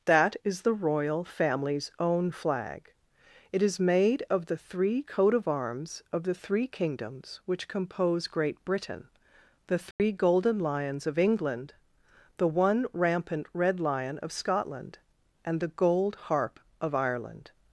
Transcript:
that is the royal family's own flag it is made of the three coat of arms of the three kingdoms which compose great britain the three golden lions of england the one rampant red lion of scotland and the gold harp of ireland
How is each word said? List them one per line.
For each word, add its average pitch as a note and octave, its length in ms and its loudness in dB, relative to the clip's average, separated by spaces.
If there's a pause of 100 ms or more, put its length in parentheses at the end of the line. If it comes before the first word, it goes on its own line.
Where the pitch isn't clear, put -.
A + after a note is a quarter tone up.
that E3 380 6
is F#3+ 200 -4
the A3+ 100 2
royal D3+ 500 0
family's C#3+ 760 -2
own E3+ 320 0
flag A#2+ 600 -4 (600)
it F#3+ 100 0
is G3+ 180 0
made F#3+ 520 4
of F3 160 0
the E3 100 -2
three G3+ 460 -2
coat G#3 340 4
of A3 140 0
arms C3+ 640 -4
of E3 100 -2
the F3+ 120 -2
three A3 340 -2
kingdoms C3+ 760 -6
which F3+ 220 -4
compose F3+ 640 -2
great D3+ 340 -2
britain F3+ 460 -6 (580)
the F3+ 120 0
three G#3 340 -2
golden F#3 480 4
lions C#3+ 440 -2
of D#3 140 0
england D#3 540 2 (640)
the F3 100 2
one F#3+ 460 4
rampant E3+ 600 0
red F3+ 280 0
lion C3+ 380 -2
of D#3+ 120 -8
scotland - 680 -4 (460)
and E3 140 -2
the E3 160 -4
gold F#3 400 2 (160)
harp C#3 300 0 (200)
of D3+ 140 -2
ireland B2 560 -4 (220)